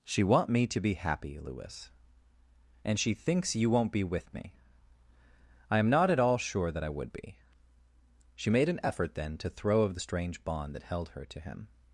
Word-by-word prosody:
"She - - +1
want - - +5
me 120 +1 +4
to 115 - -3
be 105 -2 +1
happy, 75 -3 -5
Louis." 65 -1 -13 0.9
"And 105 -1 0
she 110 0 +2
thinks 175 - 0
you 115 +1 +2
won't 115 -2 +3
be 105 -3 0
with 90 -2 -5
me." - - -13 1.1
"I 110 - +3
am 110 +2 +4
not 175 +6 +6
at 175 - +4
all 125 0 +5
sure 90 -6 -2
that 80 -1 -6
I 75 - -4
would 75 -1 -8
be." - - -14 1.0
She 60 - -3
made 125 +7 +5
an 180 - -1
effort 85 -4 -2
then 75 +1 -7
to - - -6
throw 105 +1 +2
of 100 -3 0
the 90 - -10
strange 85 -2 -5
bond 75 -3 -5
that - - -12
held 85 -2 -6
her - - -13
to - - -14
him. - - -13
100 Hz, 205 wpm, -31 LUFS, 80-115 Hz, 1.1 s, not